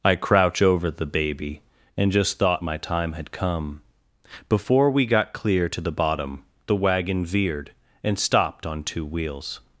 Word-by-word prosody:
I 95 -1 +6
crouch 90 0 +3
over 90 -3 +4
the 80 +1 -5
baby 75 0 -3 0.3
and 100 0 +2
just 100 0 +2
thought 90 -3 +2
my 80 -2 -4
time 85 0 -3
had 80 -2 -11
come. 80 -5 -4 0.7
Before 125 +7 +4
we 135 -2 +3
got 110 -2 +2
clear 95 -5 0
to - - -5
the - - -3
bottom 70 -3 -2 0.2
the 105 - +2
wagon 95 -1 +1
veered 85 -5 -2 0.3
and 105 -2 -1
stopped - - +2
on 80 -1 -6
two 80 +1 -5
wheels. 75 -3 -6
85 Hz, 165 wpm, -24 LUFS, 80-100 Hz, 0.7 s, I